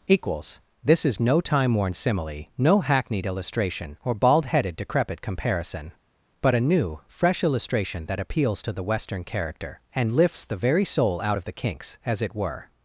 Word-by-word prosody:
"Equals 190 - +1 0.2
This 160 +2 +6
is 130 -9 +2
no 125 +8 +4
time 135 -7 +2
worn 100 -3 0
simile, 80 - -2
no 160 +10 +6
hackneyed 130 - 0
illustration 95 -4 -3
or 120 -2 -1
bald 130 +7 +5
headed 95 -8 +1
decrepit - - -3
comparison, - - -3 0.5
but 130 -2 +4
a 120 - +4
new, 130 - +1
fresh 175 +1 +1
illustration 115 - -1
that 95 0 -4
appeals 105 - -1
to 115 - -4
the 95 - -6
western 100 -3 -3
character, - - -6 0.2
and 120 -4 0
lifts 170 +6 +3
the 105 - -6
very 145 - +3
soul 90 - +2
out 105 0 0
of 100 -4 -6
the - - -7
kinks, - - -4
as - - -1
it - - -2
were. - - -5
115 Hz, 180 wpm, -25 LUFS, 95-140 Hz, 0.5 s, This